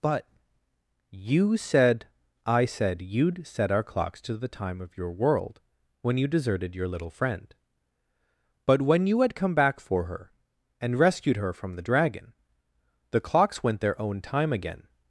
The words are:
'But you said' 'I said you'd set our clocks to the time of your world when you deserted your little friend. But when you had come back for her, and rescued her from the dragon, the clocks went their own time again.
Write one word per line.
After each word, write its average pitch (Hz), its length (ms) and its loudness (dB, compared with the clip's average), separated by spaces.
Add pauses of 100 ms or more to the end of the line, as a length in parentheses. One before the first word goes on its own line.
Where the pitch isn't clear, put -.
'But 151 260 -2 (840)
you 151 460 2
said' 123 500 2 (400)
'I 120 180 4
said 92 380 -2
you'd 147 420 -2
set 101 260 -2
our 104 120 2
clocks 87 380 -6
to 117 140 -6
the 113 120 -8
time 92 340 -8
of 90 160 -14
your 87 140 -6
world 101 500 -2 (400)
when 120 160 0
you 131 100 0
deserted 104 480 -2
your 92 120 -4
little 85 240 -6
friend. - 420 -4 (1120)
But 135 160 4
when 160 240 4
you 214 160 2
had 254 140 0
come 190 180 -2
back 143 260 2
for 90 260 -2
her, - 260 -12 (480)
and 120 180 -2
rescued 151 400 2
her 98 160 -4
from 92 220 -10
the 87 80 -10
dragon, 120 500 0 (760)
the 117 100 2
clocks - 400 2
went 113 200 0
their 104 200 0
own 101 200 -4
time 151 300 -2
again. 90 360 -6 (240)